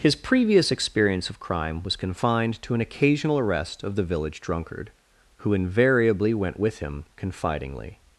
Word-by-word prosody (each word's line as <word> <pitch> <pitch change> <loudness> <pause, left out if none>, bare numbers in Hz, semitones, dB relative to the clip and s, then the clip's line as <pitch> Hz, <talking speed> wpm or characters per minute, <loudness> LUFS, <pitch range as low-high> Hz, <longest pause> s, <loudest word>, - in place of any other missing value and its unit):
His 150 -3 +5
previous 215 - +4
experience 100 -7 +1
of 95 - -14
crime 80 -2 -4
was 95 -1 -2
confined 115 +4 -1
to 125 - -4
an 115 - 0
occasional 145 +5 +2
arrest 110 -7 -2
of 100 0 -6
the 105 - +1
village 80 -3 -4
drunkard, 85 -2 -7 0.5
who 105 - -1
invariably 110 +2 +3
went 95 -5 -3
with 110 +2 -1
him 70 0 -9
confidingly. 70 -8 -6
105 Hz, 155 wpm, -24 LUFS, 90-120 Hz, 0.5 s, His